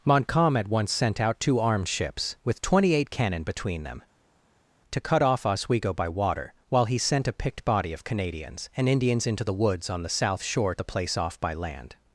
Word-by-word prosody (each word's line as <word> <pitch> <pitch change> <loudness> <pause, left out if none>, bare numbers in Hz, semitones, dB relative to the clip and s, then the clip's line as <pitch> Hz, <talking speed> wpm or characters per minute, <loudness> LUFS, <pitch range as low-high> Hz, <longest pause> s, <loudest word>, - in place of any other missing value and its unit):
Montcalm 145 +2 +5
at 105 -4 -1
once 110 -1 0
sent 115 -4 +1
out 110 +1 +1
two 135 -5 +3
armed 110 -5 +1
ships, - - -2
with - - -1
twenty 185 -3 +5
eight 145 -1 0
cannon 95 - -1
between 80 0 -5
them, 65 - -11 0.9
to - - -3
cut 155 -2 +3
off 130 -2 +3
Oswego 100 0 0
by 85 - -2
water, 100 +4 -2 0.2
while 125 -2 +5
he 125 +2 -1
sent 140 +3 +2
a 125 - 0
picked 140 - -6
body 90 -7 +1
of 85 - -14
Canadians 85 -7 -6
and 130 -1 +1
Indians 125 -3 +3
into 115 +1 -1
the 100 -4 -2
woods 95 -4 0
on 90 -1 -4
the 80 - -7
south - - +1
shore - - 0
the - - -4
place 95 -1 -2
off 85 0 -3
by 80 - -2
land. 75 -7 -9
110 Hz, 210 wpm, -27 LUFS, 90-130 Hz, 0.9 s, Montcalm